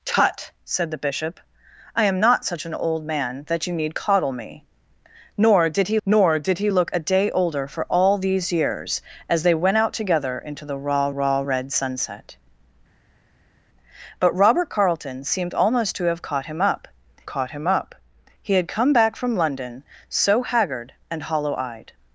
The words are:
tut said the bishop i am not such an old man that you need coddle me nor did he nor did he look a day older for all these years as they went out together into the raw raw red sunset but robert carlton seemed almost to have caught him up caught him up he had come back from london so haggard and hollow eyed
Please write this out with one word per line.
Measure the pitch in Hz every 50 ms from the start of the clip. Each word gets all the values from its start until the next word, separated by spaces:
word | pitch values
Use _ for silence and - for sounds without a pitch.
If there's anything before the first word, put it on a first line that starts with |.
| _
tut | - - - 196 - - - - - _ _ _
said | - - - 175 160
the | 151
bishop | 143 - 143 135 - 160 165 175 - _ _ _ _ _ - - - - - _
i | 226 220
am | 202 190 185
not | 202 233 247 - -
such | - 180 156 -
an | 170 156
old | - - 165 160 160 156
man | 151 156 147 135 123 127 135 151
that | - 165 165 -
you | 180 175
need | 165 156 156 160
coddle | - - - 202 190 160 139
me | 127 123 110 82 - - _ _ _ _ _ _ _ _ _ _ - - - _ _
nor | - 208 226 214 180 165 160
did | 156 196 190 196
he | 220 220 _
nor | 190 214 214 196 170 156 156
did | 147 190 180 180
he | 202 208
look | 196 180 175 - -
a | 170
day | 156 - 190 190 202 196
older | - 190 180 170 147 143 135
for | 139 - 170 - -
all | - 180 185 196 202
these | 196 185 190 190 190 180 - 175
years | 165 151 123 104 78 80 - - - - - - - -
as | - 170 160
they | 156 180 170
went | 160 170 185 202
out | 220 220 -
together | - - 214 190 175 151 139 131 127
into | 123 - - 147 - 147
the | 143 139
raw | 139 139 143 143 139 139 143
raw | 139 139 139 139 135 135
red | 139 139 131 131 131 135 -
sunset | - 139 131 127 127 - - 104 107 - - - _ _ _ _ _ _ _ _ _ _ _ _ _ _ _ _ _ _ _ _ _ _ _ _ _ _ _ _ _ _ _ - - - - - _
but | 180 180 180
robert | 185 196 214 247 330 349
carlton | _ - 311 202 180 170 - - 139 127 131 139
seemed | - - 196 180 175 -
almost | 107 180 214 254 247 220 - -
to | - 180
have | 170 170 175
caught | - - 151 139 135
him | - 156 160
up | 185 202 - - - - _ _ _ _ _ _ _
caught | - - 135 131 127 -
him | 147 151
up | 170 190 151 - _ - _ _ _ _ _ _ _ _ _
he | _ - 196
had | 185 175
come | - - 208 240 285
back | 285 247 220 220 220
from | - 254 247 233
london | 190 165 151 139 135 127 123 120 131 _ _ - - -
so | _ - - - 196 202 240
haggard | 247 - 240 233 208 156 135 120 120 127 - _ _ _
and | 165 160
hollow | 147 151 160 151 147 147 143
eyed | - 131 123 117 113 113 - _ _ _ _